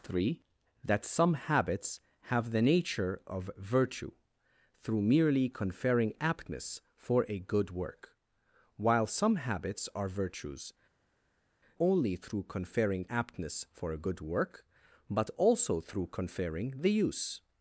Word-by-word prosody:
Three, 90 -1 -1 0.4
that 105 +1 +1
some 170 0 +4
habits - - 0 0.2
have 120 -1 0
the 110 -1 +2
nature 120 - +3
of 95 +1 -6
virtue, 125 +6 0 0.7
through 110 -2 -1
merely 135 +2 +5
conferring 115 +2 +1
aptness 160 +2 -3
for 125 0 +2
a 105 - -3
good 100 +2 0
work: 90 0 -9 0.6
while 115 +1 +4
some 215 - +3
habits 125 - -3
are 100 0 -3
virtues, 90 -7 -6 1.0
only 170 - +3
through 100 +3 -6
conferring 95 0 -1
aptness 120 0 -4
for 85 - -6
a 80 - -5
good 85 +3 -4
work, 80 +3 -2 0.5
but 110 +1 0
also 225 - +4
through 90 +3 -5
conferring 90 +4 -4
the 190 - +5
use. 215 0 0
110 Hz, 125 wpm, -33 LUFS, 95-130 Hz, 1.0 s, merely